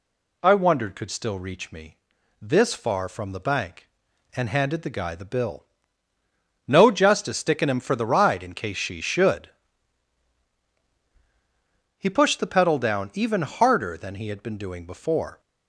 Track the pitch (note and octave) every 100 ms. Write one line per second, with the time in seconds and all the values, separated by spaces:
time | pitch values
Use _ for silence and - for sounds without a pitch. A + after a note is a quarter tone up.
0 | _ _ _ _ F3 G3+ F3+ D3 G#2+ -
1 | G2 - A#2 G2 F#2 F2+ - E2 D#2+ _
2 | _ _ _ _ G#2 E3+ A#3 - A#2 F#2+
3 | F#2 - G2 F#2+ C3+ C#3 F2+ - _ _
4 | _ _ _ - A#2+ C#3 C#3 D#3+ D#3+ G#2
5 | F2 E2 F#2+ B2+ A#2 C#2+ _ _ _ _
6 | _ _ _ _ _ _ - D3 A3+ F#3+
7 | G3 - - - - D3+ D3 B2+ - B2+
8 | A2+ D#3+ G3+ F#2+ F2+ F2+ A2 F#2+ - F2
9 | - E3+ F#3 F#2+ - _ _ _ _ _
10 | _ _ _ _ _ _ _ _ _ _
11 | _ _ _ _ _ _ _ _ _ _
12 | G3 F#3+ D4 - G3 F#3+ F3 D3 A2+ G#2
13 | G2 F#3+ A3+ G#3 C#3+ - B3 A3 F#2+ D#2+
14 | F#2+ F#2+ G#2+ G#2 A#2 G#2 G2 F2 E2+ F#2
15 | - D#3+ D2+ - _ _